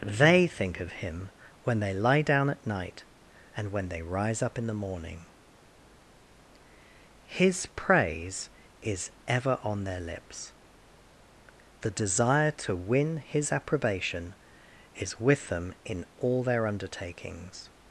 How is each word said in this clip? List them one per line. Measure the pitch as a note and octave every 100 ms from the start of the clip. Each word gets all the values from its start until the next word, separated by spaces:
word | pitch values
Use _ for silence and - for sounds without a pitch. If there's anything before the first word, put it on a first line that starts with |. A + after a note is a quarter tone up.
They | G#2 G#2 D3+ F3+ F3
think | - G2 E2+
of | F2
Him | - F#2 E2 F#2+ - - -
when | - A2+
they | G2+
lie | F#2+ A2+ D3
down | D3+ C#3 C#3
at | -
night | - G2 F2 - - - - - -
and | - G#2
when | G2+ F#2
they | E2+
rise | E2 F#2 G#2+ A2
up | B2 -
in | A2+
the |
morning; | G#2+ G2 F2+ E2 E2+ E2 - - - - - - - - - - - - - - - - - - -
his | - - F#3 F3+ -
praise | - - F3+ F#2 E2 F2+ - - - - -
is | A2+ F#2+ - - -
ever | B2 C3 B2+
on | G#2+ G2+
their | G2 F2+
lips; | E2+ E2 - - - - - - - - - - - - - - - -
the | A2
desire | G2+ G#2 B2 A#2+ C#3+ D3+
to | - - F2+
win | F#2 B2+ D3+ D#3+
his | - D3 D3
approbation | C#3+ - D3 B2 F#2+ - F2 F2 - - - - - -
is | - G2 -
with | A#2+ C#3+ -
them | F2 F2+ -
in | - F#2 E2+ -
all | B2+ B2+
their | B2+ A#2+ G#2+
undertakings. | G2+ G2 - F2+ - F2+ F2 F2+ - - - -